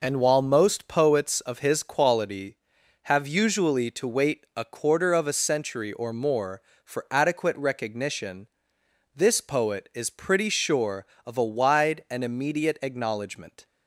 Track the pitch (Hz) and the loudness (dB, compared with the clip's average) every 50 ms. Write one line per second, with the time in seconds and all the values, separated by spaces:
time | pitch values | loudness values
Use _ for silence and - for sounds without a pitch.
0 | - 131 139 131 123 127 131 135 135 135 139 147 180 208 - - - - - 175 | -4 -4 -2 2 4 4 4 4 4 4 4 6 6 4 2 -4 -10 -2 2 4
1 | 156 151 147 147 151 - - - - - 120 - - 143 156 151 - - - - | 6 6 6 4 2 -2 -6 -6 -6 -8 -10 -2 0 0 0 0 -2 -6 0 2
2 | 143 127 120 113 107 98 101 98 95 98 - _ _ _ _ _ _ _ _ _ | 4 4 4 2 0 -4 -6 -8 -8 -10 -12 _ _ _ _ _ _ _ _ _
3 | _ - 143 143 139 139 151 190 220 220 190 208 180 156 139 127 120 117 _ - | _ 0 0 0 0 0 0 2 2 2 2 2 2 2 2 0 -2 -2 _ -8
4 | - 123 113 131 139 151 151 _ _ _ _ 117 113 _ - - - 147 156 165 | -8 -4 0 0 0 0 0 _ _ _ _ -10 -10 _ -12 -2 0 2 2 2
5 | 180 180 175 165 156 143 143 - - - 151 151 147 - - 123 107 104 - - | 2 2 2 2 0 0 -4 -2 -2 -2 -2 -2 -4 -8 -8 -8 -8 -8 -6 -6
6 | 117 117 113 117 135 147 139 113 98 95 95 98 _ _ _ _ _ - - - | -6 -6 -6 -4 -2 0 0 -2 -2 -6 -10 -12 _ _ _ _ _ -10 -10 -10
7 | - _ 123 139 151 170 170 - - 175 - 143 139 139 131 - 131 110 110 117 | -8 _ 2 2 2 2 0 0 -2 -2 -2 0 -2 -2 -2 -2 -8 -10 -6 -6
8 | 131 143 - - 107 98 92 95 98 _ _ _ _ _ _ _ _ _ _ _ | -6 -6 -6 -6 -8 -10 -12 -14 -18 _ _ _ _ _ _ _ _ _ _ _
9 | _ _ _ 135 180 226 226 - - - 139 127 117 107 101 95 _ - _ 120 | _ _ _ 2 2 2 2 0 -4 -2 -2 0 0 0 -2 -6 _ -12 _ -8
10 | 117 - _ - - - 190 190 214 214 - - - - 156 131 113 104 95 98 | -8 -8 _ -10 0 0 0 0 2 -2 -2 -2 0 0 0 0 0 -2 -4 -8
11 | 95 _ _ _ _ 123 117 127 120 110 107 117 127 139 147 151 151 156 160 156 | -12 _ _ _ _ -6 -2 -2 -2 -2 0 2 4 4 4 4 2 2 0 -4
12 | _ _ 123 123 127 117 120 123 135 147 151 151 151 160 151 - - 135 127 123 | _ _ -6 -6 -4 -4 -4 -4 -4 -4 -4 0 -2 -2 -2 -2 -6 -8 -6 -4
13 | 120 113 110 104 101 95 - - 82 80 _ - _ _ _ _ _ | -4 -4 -2 -4 -6 -10 -12 -18 -18 -20 _ -20 _ _ _ _ _